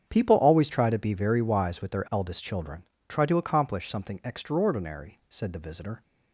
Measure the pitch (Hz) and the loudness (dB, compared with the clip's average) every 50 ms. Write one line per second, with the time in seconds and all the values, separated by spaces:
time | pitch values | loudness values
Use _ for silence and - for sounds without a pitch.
0 | _ _ - 214 123 - 226 - 127 143 160 160 147 - - - 120 117 113 107 | _ _ 2 2 6 6 6 8 8 6 6 6 4 2 2 2 2 2 2 0
1 | - 107 104 92 104 104 117 120 117 110 107 98 95 87 87 - - 90 - 98 | 0 -2 -2 0 0 0 2 2 2 2 2 2 2 0 -2 -6 -6 -6 -4 -6
2 | - - - 101 95 90 87 - - - 107 92 80 76 73 90 - _ _ _ | -4 -2 -2 -2 -2 -4 -6 -8 -6 -6 -6 -6 -6 -8 -12 -14 -16 _ _ _
3 | _ _ - - 147 143 170 170 170 - - 151 143 - 101 92 - - - 107 | _ _ 0 0 2 2 2 0 0 2 2 2 2 2 -4 -6 -6 -6 -8 -8
4 | 95 - 101 92 - 127 - - - - 147 165 202 214 151 104 87 80 73 73 | -6 -8 -10 -8 -10 -10 -10 -10 -8 -4 -2 0 0 0 0 -2 -4 -6 -8 -10
5 | 73 - - _ _ _ - - 113 98 87 85 82 80 80 - - 101 117 - | -12 -14 -18 _ _ _ -8 -6 -6 -6 -6 -8 -10 -8 -10 -8 -8 -8 -10 -10
6 | _ _ _ _ _ _ | _ _ _ _ _ _